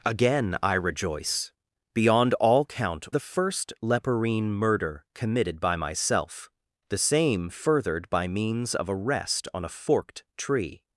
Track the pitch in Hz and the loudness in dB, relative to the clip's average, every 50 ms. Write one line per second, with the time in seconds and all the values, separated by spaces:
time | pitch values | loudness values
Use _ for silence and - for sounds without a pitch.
0 | _ 113 113 98 120 123 139 147 120 95 90 - - 98 95 95 87 90 80 - | _ -4 0 2 2 4 4 2 0 0 -2 0 0 2 2 2 0 -2 -2 -2
1 | 98 87 76 73 76 - - - - - _ _ _ _ _ _ _ _ _ 117 | -4 -4 -4 -4 -6 -6 -4 -4 -6 -8 _ _ _ _ _ _ _ _ _ 2
2 | 110 113 110 117 123 127 117 - - 113 120 139 147 - - - 117 90 82 76 | 4 6 6 6 6 4 4 4 6 6 6 6 4 2 -4 -4 -2 -2 -2 -4
3 | - - - 143 - - - 185 185 196 190 - - - - _ - 113 120 120 | -8 -4 -4 -4 -4 -2 -2 -2 -2 -2 -4 -6 -8 -8 -10 _ -2 0 0 0
4 | - 131 123 113 113 113 113 110 110 107 101 101 107 110 107 101 - 80 76 73 | 0 0 0 0 0 0 0 0 0 -2 0 0 2 2 2 2 0 -4 -6 -8
5 | _ _ _ - 123 110 113 123 107 87 82 80 90 90 87 82 78 76 80 - | _ _ _ -6 -4 0 0 0 0 0 -2 -2 0 0 0 0 -2 -4 -4 -4
6 | - - 120 92 73 - - - - - _ _ _ _ _ _ _ _ 101 95 | -2 2 2 0 0 -2 -12 -18 -18 -20 _ _ _ _ _ _ _ _ -4 -2
7 | - - 147 156 165 147 110 92 87 87 - - - 160 156 147 120 90 80 82 | 0 2 2 4 4 2 2 0 -2 -6 -8 -4 0 2 2 2 2 0 -4 -4
8 | 85 _ - 87 90 90 92 101 107 110 113 117 120 113 - - - 90 98 95 | -2 _ -2 0 0 0 -2 -2 -2 -2 -2 -4 -4 -4 -4 -4 -2 -2 -4 -4
9 | 98 127 143 101 - - - - - - - 90 85 80 - - - - 151 104 | -2 -2 -2 -4 -2 -4 -4 -4 -6 -6 -8 -6 -8 -8 -10 -8 0 2 2 2
10 | - - _ - _ _ _ - - - 139 127 90 73 - - _ _ _ | 2 -4 _ -20 _ _ _ -12 -4 -2 -2 -2 -2 -4 -8 -14 _ _ _